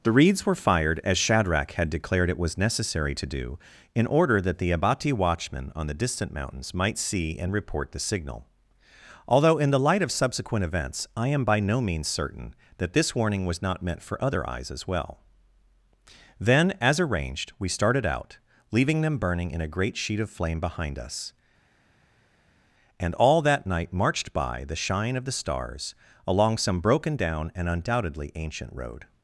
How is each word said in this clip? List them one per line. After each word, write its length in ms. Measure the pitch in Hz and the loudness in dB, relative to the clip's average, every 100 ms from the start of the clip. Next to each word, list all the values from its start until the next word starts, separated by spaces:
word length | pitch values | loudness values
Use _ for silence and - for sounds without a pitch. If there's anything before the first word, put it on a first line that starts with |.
The 80 | 113 | 6
reeds 360 | 120 170 196 - | 8 8 6 0
were 80 | |
fired, 440 | 180 - 87 78 80 | 0 2 4 2 0
as 160 | - 92 | 0 0
Shadrach 540 | - 110 92 76 71 | 4 2 4 0 -2
had 180 | - 82 | -2 -2
declared 380 | 82 - 92 87 | -4 -2 2 2
it 100 | 87 | 0
was 180 | 85 - | -2 0
necessary 560 | 104 - 90 82 73 | 0 0 -4 -2 -2
to 140 | 71 71 | -4 -6
do, 320 | 71 62 67 - - _ | -6 -6 -10 -16 -20 _
in 120 | 117 113 | -2 2
order 340 | 147 170 104 | 2 4 4
that 180 | 90 87 | 2 0
the 140 | 90 | 0
Abati 400 | 85 98 135 147 | 2 2 0 -2
watchmen 600 | 120 90 82 - 67 67 76 | 2 2 0 -4 -8 -8 -6
on 120 | 82 | -6
the 60 | |
distant 380 | 73 123 - - | -2 -4 -2 -6
mountains 420 | 76 67 65 64 | -6 -8 -10 -8
might 240 | 92 98 - | -2 0 -2
see 400 | - 98 80 80 | -4 -2 -2 -2
and 140 | 87 | -2
report 400 | 101 - 76 69 | -4 -4 -6 -4
the 80 | - | -6
signal, 460 | - 101 71 57 - _ _ _ _ - - - - | -4 -4 -4 -12 -16 _ _ _ _ -20 -20 -20 2
although 300 | 127 160 160 | 6 6 4
in 140 | 143 | 4
the 80 | 139 | 4
light 220 | 143 196 | 4 2
of 80 | 151 | 0
subsequent 540 | - 131 - - 113 | 0 -2 -2 -4 -2
events 420 | 87 85 67 - - - | 0 -2 -4 -8 -8 -4
I 100 | 123 | 0
am 160 | 143 | 0
by 160 | 110 107 | 2 2
no 220 | 101 120 | 2 0
means 260 | 110 80 73 | 0 -2 -2
certain 480 | - 73 - 58 - _ - | -4 -4 -6 -14 -16 _ -6
that 160 | 87 | 0
this 200 | 147 160 | 0 0
warning 300 | 123 110 101 | 0 0 0
was 180 | 92 85 | -2 -2
not 200 | 95 90 | -2 -2
meant 200 | 87 85 | -4 -6
for 200 | - - | -8 -4
other 240 | 135 98 60 | -2 -2 -4
eyes 240 | 62 64 | -8 -10
as 160 | 65 - | -10 -4
well. 320 | 87 - - _ _ _ _ _ _ _ _ _ - - _ | -4 -4 -12 _ _ _ _ _ _ _ _ _ -20 -20 _
Then, 380 | 101 135 175 196 | 4 6 6 2
as 180 | 120 151 | 2 2
arranged, 540 | 170 87 67 69 - _ | 0 0 -2 -8 -10 _
we 80 | 95 | -6
started 380 | - 104 131 98 | 0 2 2 0
out, 320 | 64 - - _ _ _ | -4 -8 -20 _ _ _
leaving 300 | 110 131 156 | 2 2 2
them 160 | 156 143 | 0 0
burning 320 | 92 87 87 | 0 0 -2
in 100 | 82 | -4
a 80 | 80 | -4
great 300 | 82 101 - | -2 -2 -2
sheet 220 | - 107 | -4 -4
of 100 | 107 | -4
flame 300 | - 85 80 | -4 -2 -2
behind 380 | 85 - 76 67 | -4 -4 -6 -6
us, 360 | 69 - - _ _ _ _ _ _ _ _ _ _ _ _ _ _ _ _ _ | -10 -10 -12 _ _ _ _ _ _ _ _ _ _ _ _ _ _ _ _ _
and 160 | 87 - | -4 4
all 260 | 123 165 | 6 6
that 240 | 147 143 95 | 4 2 0
night 260 | 85 85 | -2 -2
marched 400 | 90 123 - - | 0 0 0 -4
by 320 | - 65 60 67 | -4 -4 -6 -6
the 100 | 82 | -6
shine 420 | - 98 113 127 | -2 -2 -2 -4
of 80 | 131 | -4
the 80 | |
stars 640 | - - 65 60 62 - - _ _ - | -6 -4 -4 -6 -8 -12 -14 _ _ 0
along 320 | 95 110 110 | 4 4 2
some 220 | - 90 | 0 0
broken 380 | 95 151 165 147 | 2 2 0 -2
down 340 | 85 80 80 | -2 -2 -4
and 140 | 92 87 | -4 -2
undoubtedly 640 | 85 82 120 90 71 71 - | -2 -2 -2 -2 -6 -10 -8
ancient 360 | 78 - 58 | -8 -8 -12
road. 340 | 64 60 58 - _ | -10 -10 -12 -18 _